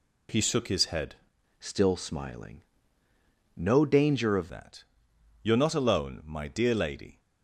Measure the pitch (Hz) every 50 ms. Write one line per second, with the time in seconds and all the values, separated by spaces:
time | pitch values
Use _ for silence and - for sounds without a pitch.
0 | _ _ _ _ _ - - 113 - - - 120 - - 101 87 - - 90 80
1 | 69 64 - _ _ _ _ _ _ _ _ _ - - - - 98 95 90 -
2 | - - 85 73 69 65 60 58 52 50 57 - _ _ _ _ _ _ _ _
3 | _ _ _ _ _ _ _ _ _ _ _ - 85 92 120 143 156 139 143 143
4 | 147 151 147 117 117 110 101 95 85 90 - 50 - - - - - _ _ _
5 | _ _ _ _ _ _ _ _ - 104 113 - 147 160 160 156 131 120 101 80
6 | 69 67 64 - - 78 78 78 76 73 - 107 117 123 117 104 87 76 69 57
7 | 50 50 - _ _ _ _ _